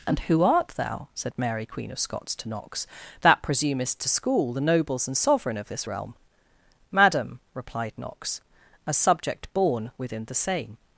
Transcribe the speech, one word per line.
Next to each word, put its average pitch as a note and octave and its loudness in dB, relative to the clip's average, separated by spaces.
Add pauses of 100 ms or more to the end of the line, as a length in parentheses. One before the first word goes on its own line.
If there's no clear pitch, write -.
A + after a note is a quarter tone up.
''And D#3 2
who E3 4
art C#4+ 4
thou," A#2+ -6
said - -8
Mary A2+ -2
Queen A2 -8
of - -10
Scots - -6
to - -10
Knox,' - -8 (340)
that - 8
presumest C#3 -2
to - -4
school G3 0
the C3+ 0
nobles D#3+ 2
and E3 -6
sovereign B3 2
of G#2 -8
this - -8
realm." G#2 -6 (800)
''Madam," D#3+ 4 (120)
replied A#2 -8
Knox, - -10 (460)
"a D3+ -2
subject - 0
born B2 2
within A2+ -6
the C3 -6
same." C3 -4 (220)